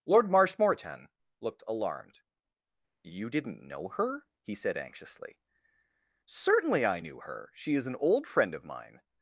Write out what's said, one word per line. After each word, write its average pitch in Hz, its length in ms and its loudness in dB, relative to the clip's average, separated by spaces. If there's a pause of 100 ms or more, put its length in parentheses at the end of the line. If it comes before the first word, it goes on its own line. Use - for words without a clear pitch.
Lord 208 220 6
Marshmoreton 180 800 2 (320)
looked 110 280 -6
alarmed. 85 540 -4 (800)
"You 92 260 -8
didn't 117 320 -6
know 69 280 -10
her?" 262 380 -4 (160)
he 107 120 -10
said 95 220 -4
anxiously. - 600 -14 (880)
"Certainly 320 600 2
I 92 140 2
knew 73 240 -12
her. - 320 -12
She 156 200 -2
is 131 140 0
an 127 80 -6
old 220 320 2
friend 101 260 2
of 76 100 -10
mine. 60 380 -14 (200)